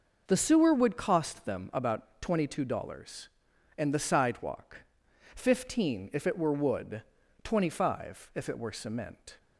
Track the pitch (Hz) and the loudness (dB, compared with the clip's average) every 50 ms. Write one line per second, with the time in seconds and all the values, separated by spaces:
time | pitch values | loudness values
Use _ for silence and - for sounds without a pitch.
0 | _ _ _ _ _ - 190 180 - - 311 320 320 330 311 247 247 226 190 - | _ _ _ _ _ 0 0 2 4 6 6 8 8 6 6 6 4 2 2 -2
1 | - - 185 165 151 - - - - - 98 90 95 110 - 143 123 120 110 - | 0 2 2 4 2 0 -10 -10 -6 -6 -6 -6 -6 -4 -4 -2 0 0 -2 -2
2 | - _ _ _ - - 175 160 151 135 - - 139 117 120 98 - - 73 67 | -6 _ _ _ -4 0 0 0 0 -2 -2 -6 -4 -2 -2 -4 -4 -8 -12 -14
3 | 78 - - - - - _ _ _ _ _ _ _ _ _ - 151 147 139 151 | -14 -16 -16 -16 -18 -18 _ _ _ _ _ _ _ _ _ -2 -2 0 0 0
4 | - - 175 147 131 123 117 - - 73 - - - _ - - - _ _ _ | 0 2 2 4 4 2 0 -4 -6 -8 -8 -8 -14 _ -20 -20 -20 _ _ _
5 | _ _ _ _ _ - - - - 254 247 - - - - 247 202 151 120 90 | _ _ _ _ _ -20 -18 -2 2 2 2 2 0 -6 -2 0 0 0 -2 -4
6 | 95 208 - 143 - 185 - 185 160 151 147 143 143 139 113 85 - 95 104 110 | -6 -6 -6 -2 -2 -2 -2 0 0 0 2 2 2 2 2 0 -4 -8 -10 -12
7 | - _ _ _ _ _ _ _ _ - 226 214 190 160 - - 196 156 104 - | -12 _ _ _ _ _ _ _ _ -2 0 0 0 0 0 0 0 0 0 -4
8 | - - - - - - _ - - - - 120 117 110 - - - 113 110 120 | -8 -12 -14 -16 -20 -10 _ -8 -6 -6 -6 -6 -6 -8 -8 -8 -8 -6 -6 -6
9 | 104 87 90 _ _ - - _ _ _ _ | -6 -8 -12 _ _ -20 -20 _ _ _ _